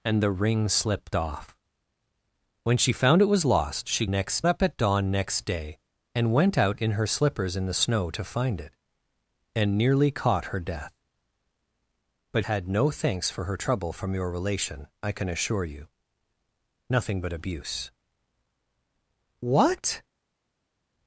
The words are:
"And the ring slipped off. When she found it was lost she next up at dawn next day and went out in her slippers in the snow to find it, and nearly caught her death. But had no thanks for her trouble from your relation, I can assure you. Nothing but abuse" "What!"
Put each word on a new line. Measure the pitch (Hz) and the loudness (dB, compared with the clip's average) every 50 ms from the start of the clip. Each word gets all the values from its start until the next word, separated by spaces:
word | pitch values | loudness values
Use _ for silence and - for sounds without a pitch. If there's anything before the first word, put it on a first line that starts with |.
| _ | _
"And | 113 110 107 | 2 2 4
the | 104 101 | 4 2
ring | 98 90 101 110 113 110 107 | 2 2 2 2 2 2 2
slipped | 101 - - - 110 101 - _ - - | 2 0 0 0 0 -2 -2 _ -4 -2
off. | 90 82 78 73 - - - - _ _ _ _ _ _ _ _ _ _ _ _ _ _ _ _ _ _ _ _ _ _ | -2 -2 -2 -6 -8 -12 -18 -20 _ _ _ _ _ _ _ _ _ _ _ _ _ _ _ _ _ _ _ _ _ _
When | 117 123 | 2 2
she | 123 - - 113 | 4 2 0 0
found | - - 127 156 190 | 2 4 6 6 6
it | 202 202 202 | 6 4 4
was | 190 156 | 2 4
lost | 127 104 82 73 73 - - - | 4 4 2 2 -2 -6 -8 -6
she | - - - 113 95 | -6 -2 -2 0 0
next | 98 98 98 - - - - | 0 0 0 -2 -4 0 0
up | 147 - - | 0 2 2
at | 196 175 - | 0 -2 0
dawn | - 120 101 98 101 98 95 | 0 0 2 2 2 2 0
next | 95 98 98 - - - - | 0 0 -2 -2 -4 -6 -4
day | - 90 85 78 76 78 _ _ _ _ _ _ _ _ | -4 -4 -4 -6 -10 -12 _ _ _ _ _ _ _ _
and | 120 117 113 | 0 2 2
went | 113 135 180 196 190 - | 4 4 4 4 4 2
out | 107 98 107 - | 2 2 0 0
in | 113 110 | -2 -2
her | 104 104 110 | 0 0 0
slippers | 104 - - 147 143 - - 95 92 87 | -2 0 0 0 0 0 -2 -4 -2 -2
in | 95 95 | -2 -2
the | 92 87 | -2 -2
snow | - - - 117 107 90 82 | -2 0 0 0 0 0 -2
to | 78 - 95 | -4 -8 -8
find | - - 120 127 131 104 82 | -6 -4 -2 -2 -2 -2 -4
it, | 78 73 _ _ _ _ _ _ _ _ _ _ _ _ _ _ _ _ _ | -8 -14 _ _ _ _ _ _ _ _ _ _ _ _ _ _ _ _ _
and | 113 107 101 98 | 0 0 2 2
nearly | 104 117 131 139 139 143 143 | 2 4 4 4 4 4 2
caught | 139 - - 127 101 87 - | 2 2 2 2 2 2 0
her | - - 95 | -4 -6 -4
death. | 85 92 85 78 - - _ _ _ _ _ _ _ _ _ _ _ _ _ _ _ _ _ _ _ _ _ _ _ _ _ _ _ _ | -4 -4 -6 -8 -10 -12 _ _ _ _ _ _ _ _ _ _ _ _ _ _ _ _ _ _ _ _ _ _ _ _ _ _ _ _
But | - 113 | -2 -2
had | 101 - 110 101 87 92 | 0 0 -2 -2 -2 0
no | 98 104 127 156 | 0 2 2 0
thanks | 143 - - 139 95 90 - - | 0 -2 -2 -2 -2 -2 -4 -6
for | - - 90 | -6 -4 -6
her | 87 98 | -6 -6
trouble | - - - 127 101 87 85 | -4 -2 -2 -2 -2 -2 -6
from | 76 - - 95 95 | -6 -6 -4 -4 -2
your | 95 92 90 | -2 -2 -4
relation, | 87 90 92 101 101 95 - - 82 76 73 - _ _ | -4 -4 -2 -2 -2 -2 -4 -6 -6 -12 -14 -18 _ _
I | - 104 | -6 -6
can | 101 - 101 90 | -4 -4 -4 -4
assure | 85 - - - 117 98 90 | -2 -4 -4 -2 -2 -2 -2
you. | 80 73 73 76 _ _ _ _ _ _ _ _ _ _ _ _ _ _ _ _ _ _ _ _ _ | -4 -8 -12 -16 _ _ _ _ _ _ _ _ _ _ _ _ _ _ _ _ _ _ _ _ _
Nothing | 127 123 - - 101 95 | 0 0 0 0 -4 -4
but | 87 87 | -4 -4
abuse" | 85 78 78 92 87 - - - - - - - _ _ _ _ _ _ _ _ _ _ _ _ _ _ _ _ _ _ _ _ _ _ _ _ _ _ _ _ _ _ | -6 -6 -6 -6 -8 -6 -8 -10 -10 -10 -12 -14 _ _ _ _ _ _ _ _ _ _ _ _ _ _ _ _ _ _ _ _ _ _ _ _ _ _ _ _ _ _
"What!" | 123 120 127 160 233 330 370 - - - - - _ _ _ _ _ _ _ _ _ _ _ _ _ _ _ _ _ _ _ _ _ | -2 2 4 4 4 4 2 0 -4 -8 -8 -8 _ _ _ _ _ _ _ _ _ _ _ _ _ _ _ _ _ _ _ _ _